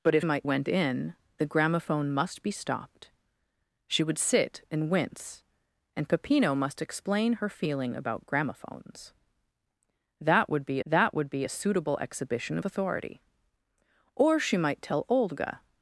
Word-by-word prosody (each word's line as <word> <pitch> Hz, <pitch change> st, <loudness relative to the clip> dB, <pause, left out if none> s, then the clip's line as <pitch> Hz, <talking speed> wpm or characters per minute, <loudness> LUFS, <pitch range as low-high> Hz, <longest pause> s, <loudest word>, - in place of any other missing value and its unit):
But 160 Hz, -1 st, +5 dB
if 155 Hz, -, +4 dB
might 145 Hz, -4 st, 0 dB
went 140 Hz, -1 st, 0 dB
in, 130 Hz, -, 0 dB, 0.2 s
the 155 Hz, -, +1 dB
gramophone 155 Hz, -1 st, +1 dB
must 140 Hz, +6 st, -1 dB
be 205 Hz, -, -2 dB
stopped. -, -, -7 dB, 0.8 s
She 160 Hz, -, +3 dB
would 160 Hz, 0 st, -2 dB
sit 245 Hz, -, +3 dB
and 155 Hz, 0 st, -1 dB
wince, 185 Hz, -5 st, -2 dB, 0.5 s
and 150 Hz, 0 st, -4 dB
Peppino 250 Hz, -, +3 dB
must 140 Hz, +3 st, -2 dB
explain 210 Hz, +8 st, 0 dB
her 210 Hz, -2 st, -3 dB
feeling 140 Hz, -10 st, -3 dB
about -, -, -5 dB
gramophones. -, -, -5 dB, 1.1 s
That -, -, +5 dB
would 150 Hz, -2 st, -1 dB
be 135 Hz, 0 st, -2 dB
that 165 Hz, +1 st, +4 dB
would 150 Hz, -2 st, -2 dB
be 135 Hz, 0 st, -3 dB
a -, -, -2 dB
suitable 185 Hz, -8 st, -1 dB
exhibition 120 Hz, -3 st, -4 dB
of -, -, -3 dB
authority. 195 Hz, -1 st, -4 dB, 0.9 s
Or 315 Hz, 0 st, +5 dB
she 230 Hz, -7 st, +2 dB
might 150 Hz, -5 st, 0 dB
tell 145 Hz, -, -2 dB
Olga. 235 Hz, -, 0 dB
155 Hz, 150 wpm, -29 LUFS, 140-195 Hz, 1.1 s, But